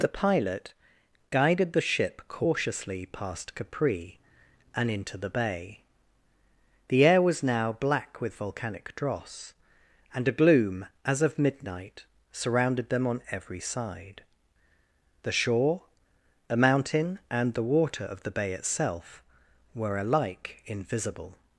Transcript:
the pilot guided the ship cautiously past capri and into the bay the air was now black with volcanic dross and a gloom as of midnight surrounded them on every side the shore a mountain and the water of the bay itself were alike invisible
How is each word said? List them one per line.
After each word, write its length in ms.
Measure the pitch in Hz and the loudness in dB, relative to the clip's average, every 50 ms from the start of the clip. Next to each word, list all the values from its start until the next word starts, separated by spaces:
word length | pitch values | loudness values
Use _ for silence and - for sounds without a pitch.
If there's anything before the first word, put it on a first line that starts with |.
the 60 | - | 0
pilot 640 | - - - - 196 196 160 104 95 92 - _ - - _ _ _ _ _ _ _ _ _ _ _ | -2 0 0 2 2 2 2 2 0 -4 -6 _ -14 -20 _ _ _ _ _ _ _ _ _ _ _
guided 440 | - 131 139 160 180 175 190 170 - | 2 4 4 6 4 4 2 2 2
the 60 | 165 | 0
ship 440 | - - - - 107 90 - - - | 0 2 0 0 0 0 -2 -10 -18
cautiously 760 | _ - - - 170 156 - - 120 101 - - 101 95 92 90 | _ -4 0 0 0 2 0 -2 -4 -6 -6 -8 -8 -8 -8 -8
past 480 | - - - 104 95 87 - - - _ | -12 -10 -8 -8 -8 -8 -10 -12 -14 _
capri 680 | - - - - - 156 143 101 85 85 90 - _ _ _ _ _ _ _ _ _ _ _ - | -12 -12 -10 -4 0 0 0 0 -2 -8 -14 -18 _ _ _ _ _ _ _ _ _ _ _ -4
and 140 | 120 120 117 | -2 -2 -2
into 260 | 107 101 98 - - | -2 -4 -6 -8 -8
the 140 | 92 98 98 | -8 -8 -4
bay 540 | - 123 117 107 92 85 87 101 104 _ _ _ _ _ _ _ _ _ _ _ _ _ _ _ _ _ _ _ _ _ _ | -2 -2 -2 -2 -4 -6 -10 -14 -18 _ _ _ _ _ _ _ _ _ _ _ _ _ _ _ _ _ _ _ _ _ _
the 180 | - 127 131 139 | 2 6 8 8
air 160 | 160 180 185 | 8 8 8
was 220 | 180 180 160 - - | 6 4 2 2 0
now 300 | 131 120 113 113 113 110 | 0 0 0 0 -2 -2
black 460 | - 135 139 147 135 - _ - - | -2 -2 0 0 -2 -2 _ -10 -8
with 140 | 120 107 - | -8 -8 -6
volcanic 600 | - 107 101 - - - 113 98 85 _ - - | -6 -8 -8 -8 -8 -8 -8 -8 -10 _ -16 -10
dross 580 | - 147 139 113 85 - - - - - - _ _ _ _ _ _ _ _ _ _ _ _ | -6 -6 -4 -6 -6 -8 -14 -16 -16 -16 -18 _ _ _ _ _ _ _ _ _ _ _ _
and 160 | - 127 120 | -8 -2 -2
a 40 | 131 | -2
gloom 560 | 117 139 156 170 160 131 107 98 92 92 95 - _ _ _ | 2 4 6 8 8 6 6 2 -4 -8 -12 -14 _ _ _
as 160 | 135 135 135 | -4 0 2
of 160 | 160 143 - | 0 0 2
midnight 680 | - 147 139 - - - 98 90 90 95 - _ - - _ _ _ _ _ | 2 2 2 0 -2 -12 -10 -10 -10 -12 -14 _ -20 -20 _ _ _ _ _
surrounded 580 | - - - 127 117 123 123 127 131 123 117 - | -12 -6 -2 0 2 2 2 2 0 -2 -2 -2
them 160 | 131 123 127 | 0 0 0
on 160 | 123 120 123 - - | 0 -2 -4 -6 -8
every 300 | - 92 - - 92 87 | -10 -10 -8 -10 -12 -10
side 640 | - - - 127 117 107 87 90 87 95 98 - _ _ _ _ _ _ _ _ _ _ _ _ _ _ _ _ _ _ _ _ | -8 -6 -6 -6 -6 -6 -10 -12 -14 -18 -20 -20 _ _ _ _ _ _ _ _ _ _ _ _ _ _ _ _ _ _ _ _
the 100 | - 113 | -4 -2
shore 520 | 110 - - 127 117 117 131 147 170 185 - _ _ _ _ _ _ _ _ _ _ _ _ _ | 0 0 2 2 2 4 4 2 0 -2 -6 _ _ _ _ _ _ _ _ _ _ _ _ _
a 80 | 120 | 4
mountain 640 | 117 127 131 135 139 135 - - 156 160 175 185 - _ _ | 6 6 6 6 4 2 0 0 0 0 -2 -6 -10 _ _
and 240 | - 120 123 123 113 | -2 0 0 0 0
the 80 | 123 | -2
water 440 | 113 117 139 160 165 139 - - 104 | 0 2 2 2 2 0 -2 -8 -8
of 200 | 95 98 92 - | -8 -8 -8 -8
the 80 | 104 | -6
bay 220 | 98 107 104 95 92 | -4 -4 -4 -4 -4
itself 680 | - - - - - 160 117 87 87 - - - - _ _ _ _ _ _ _ _ _ _ _ | -4 -4 -4 -2 0 -2 -2 -2 -4 -10 -16 -20 -20 _ _ _ _ _ _ _ _ _ _ _
were 240 | 117 110 104 101 | -4 -2 -2 -2
alike 640 | 98 101 110 139 156 135 98 90 _ - - - - _ | -2 0 2 2 2 2 0 -4 _ -14 -16 -16 -16 _
invisible 680 | - 107 101 92 - 120 113 - 110 92 - 82 87 - _ _ _ _ | -10 -8 -8 -6 -4 -4 -4 -4 -4 -6 -8 -14 -14 -16 _ _ _ _